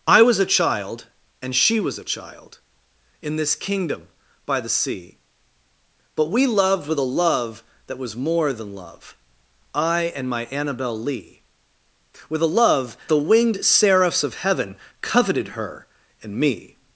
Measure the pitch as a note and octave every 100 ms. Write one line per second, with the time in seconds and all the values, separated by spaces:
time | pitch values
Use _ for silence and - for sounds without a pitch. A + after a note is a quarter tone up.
0 | - G3 A#3+ F#3+ F#3 - D#3+ A2 G2 A#2
1 | - _ _ _ B2+ B2+ - A3+ E3 G#2
2 | F#2 - E2+ D#2+ D#2+ - _ _ _ _
3 | _ _ D3+ D#3 D3 - - G3 E3+ G#2
4 | E2+ _ _ _ - C3+ A#2 - C#3 G2+
5 | F2 _ _ _ _ _ _ _ _ _
6 | _ - D3+ A#3 C4 G#3 F#3+ F#3+ D3 D3
7 | C3 C#3 F3 C#3 A#2 A2 _ _ - B2+
8 | B2+ G#2+ D3 E3+ D3+ A2+ G#2 G2 E2+ E2
9 | - - _ _ _ _ _ C#3+ D#3+ E3+
10 | E3+ C#3+ B2+ A#2+ A#2 C#3+ D3 B2+ B2+ A2
11 | B2 B2 E2+ - _ _ _ _ _ _
12 | _ - - D#3 D#3+ F#3+ A3+ D3 B2 -
13 | - D#3 D3+ A3+ A#3 G3+ - - G3+ F#3
14 | F3+ - C#3 - F#3+ D#3 G2+ F#2+ - _
15 | - - G3 C#3+ G2 A2+ G2+ D2+ - _
16 | _ _ A2 G#2 D3 G2 F2+ _ _